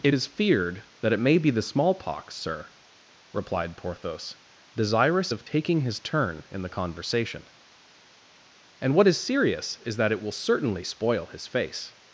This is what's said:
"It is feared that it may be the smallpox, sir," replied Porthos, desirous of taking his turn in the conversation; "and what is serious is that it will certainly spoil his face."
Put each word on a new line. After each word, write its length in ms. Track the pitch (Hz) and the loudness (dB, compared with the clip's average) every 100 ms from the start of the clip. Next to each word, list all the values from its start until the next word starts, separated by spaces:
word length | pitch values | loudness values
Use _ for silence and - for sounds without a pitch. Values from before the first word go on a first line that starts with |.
"It 120 | 143 | 4
is 140 | 139 - | 2 -2
feared 560 | - 214 120 87 92 - - | 0 4 4 2 -4 -14 -2
that 120 | 110 | 2
it 60 | 107 | 4
may 180 | 127 170 | 6 6
be 140 | 151 | 4
the 100 | 113 | 2
smallpox, 720 | - 139 165 185 - 76 - | 0 0 2 0 -4 -8 -10
sir," 360 | - 85 78 - - - - _ - - | -10 -8 -8 -10 -20 -20 -20 _ -20 -8
replied 420 | 104 92 92 85 | -6 -2 -4 -4
Porthos, 640 | 82 92 85 87 78 - - - - - | -6 -8 -6 -8 -8 -12 -16 -20 -20 -10
desirous 600 | 120 107 110 135 180 180 | -2 2 4 4 2 -2
of 160 | 110 | -6
taking 380 | - 151 156 165 | -2 -2 0 0
his 180 | 127 104 | 0 -4
turn 420 | - 156 107 78 - | -4 0 0 -4 -10
in 120 | 98 | -8
the 60 | 90 | -6
conversation; 760 | - 90 80 - 120 113 73 - - - - - - - _ _ - - - - - | -4 -4 -6 -2 -2 -2 -8 -16 -20 -20 -20 -20 -20 -20 _ _ -20 -20 -20 -20 -4
"and 160 | 131 151 | 2 6
what 100 | 202 | 6
is 100 | 160 | 4
serious 600 | - 269 170 78 - - | 0 2 2 0 -6 -10
is 100 | 120 | -8
that 160 | 110 110 | 0 0
it 100 | 107 | 0
will 140 | 104 | -4
certainly 480 | - - 240 139 92 | -4 0 2 2 -2
spoil 440 | 90 - 110 110 80 | -6 -2 0 0 -4
his 200 | 90 - | -14 -6
face." 480 | 127 78 - - - - | -4 -4 -6 -14 -18 -20